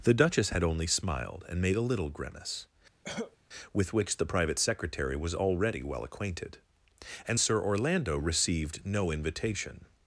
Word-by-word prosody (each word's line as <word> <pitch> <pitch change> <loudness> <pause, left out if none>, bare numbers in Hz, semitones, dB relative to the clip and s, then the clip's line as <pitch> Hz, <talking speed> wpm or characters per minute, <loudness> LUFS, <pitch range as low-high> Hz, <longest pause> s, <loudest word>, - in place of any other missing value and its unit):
The 120 - +7
Duchess 145 - +5
had 90 - 0
only 80 -1 +1
smiled - - 0
and 90 - -3
made 95 +1 +3
a 115 - +1
little 120 - 0
grimace, 70 - -7 1.1
with 100 -3 0
which 105 -2 +2
the - - +1
private - - +1
secretary 65 0 0
was 85 +4 -3
already 95 - +1
well 70 +1 -6
acquainted. 95 -5 -7 0.7
And 115 +2 +3
Sir 110 -2 +5
Orlando 110 - +1
received 80 0 +1
no 100 -3 0
invitation. 80 +7 -4
95 Hz, 150 wpm, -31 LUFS, 80-110 Hz, 1.1 s, The